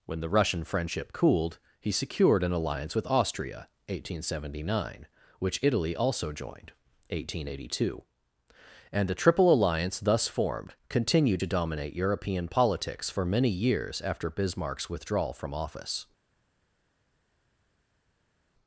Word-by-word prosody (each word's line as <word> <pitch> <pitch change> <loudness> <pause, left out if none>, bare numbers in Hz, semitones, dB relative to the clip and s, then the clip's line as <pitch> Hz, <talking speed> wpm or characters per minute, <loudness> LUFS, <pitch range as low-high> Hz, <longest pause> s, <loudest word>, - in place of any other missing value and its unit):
When 80 - -6
the 80 0 -4
Russian 95 -4 +3
friendship 85 0 -3
cooled, 80 0 +3 0.2
he - - -2
secured - - +4
an 90 - +1
alliance 80 -4 -3
with - - 0
Austria - - 0 0.2
(eighteen 80 - -6
seventy 75 -1 -5
nine), 105 -3 -3 0.3
which 95 +4 -1
Italy 100 - +2
also 115 - 0
joined 75 - -11 0.4
(eighteen 75 -4 -5
eighty 70 -3 -5
two); - - -2 0.9
and 100 -2 +1
the - - +1
"triple 170 - +7
alliance" 90 +2 +3
thus 105 +2 +3
formed - - -3
continued 115 - +3
to 95 - -1
dominate 80 -5 -2
European 95 -1 -1
politics 120 +7 +1
for 95 - -2
many 120 +8 +3
years 110 +6 0
after 85 - -3
Bismarck's 95 +2 -3
withdrawal - - -2
from 70 - -9
office. 75 0 -5
90 Hz, 130 wpm, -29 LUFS, 80-105 Hz, 0.9 s, triple